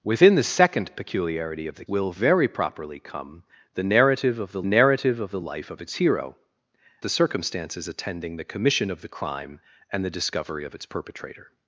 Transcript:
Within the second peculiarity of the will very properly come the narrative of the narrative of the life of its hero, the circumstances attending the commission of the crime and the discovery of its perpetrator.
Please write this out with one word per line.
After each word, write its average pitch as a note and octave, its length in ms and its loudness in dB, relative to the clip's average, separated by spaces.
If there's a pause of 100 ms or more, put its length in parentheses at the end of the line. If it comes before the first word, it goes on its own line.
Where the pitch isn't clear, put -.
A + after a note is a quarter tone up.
Within E3 300 8
the D3+ 100 4
second - 520 2
peculiarity D#2+ 720 -4
of D2+ 80 -10
the - 120 -16
will G2 240 0
very C3 360 2
properly D2+ 520 -4
come D2 440 -12 (300)
the F#2 100 -2
narrative B2 540 4
of G2+ 140 -6
the G2 140 -6
narrative B2 540 4
of G2+ 140 -6
the G2 100 -4
life D#2 300 -8
of E2 100 -12
its - 160 -10
hero, E2 400 0 (640)
the G#2 80 -6
circumstances F2 800 -2
attending E2+ 500 -8
the D#2+ 60 -8
commission G#2 460 0
of F2 120 -8
the - 80 -14
crime C#2+ 500 -8 (320)
and F#2+ 140 -2
the F2+ 40 -2
discovery D#2+ 540 -6
of C#2+ 100 -10
its - 120 -16
perpetrator. - 680 -12 (140)